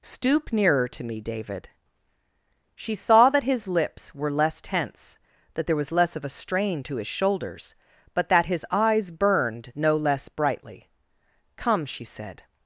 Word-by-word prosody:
"Stoop 285 +3 +1
nearer 180 - +3
to 125 - -7
me, 115 -2 -7
David." 110 -3 -8 1.1
She 220 -1 -5
saw 225 +5 +8
that 285 0 +2
his 250 -5 0
lips 170 -5 -2
were 145 +1 -3
less 155 +2 +1
tense, - - -3 0.3
that 165 -1 -5
there 165 - +2
was 150 -1 -2
less 175 0 +2
of 155 -2 -7
a - - -5
strain 185 +2 0
to 135 - -7
his 105 - -5
shoulders, 195 - -1 0.4
but 180 -2 0
that 170 -2 +5
his 175 -3 0
eyes 220 -2 +2
burned 130 - 0
no 155 +1 +2
less 145 -3 0
brightly. 145 -4 -4 0.7
"Come," - - 0
she - - -7
said. - - -7
165 Hz, 160 wpm, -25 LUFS, 140-200 Hz, 1.1 s, saw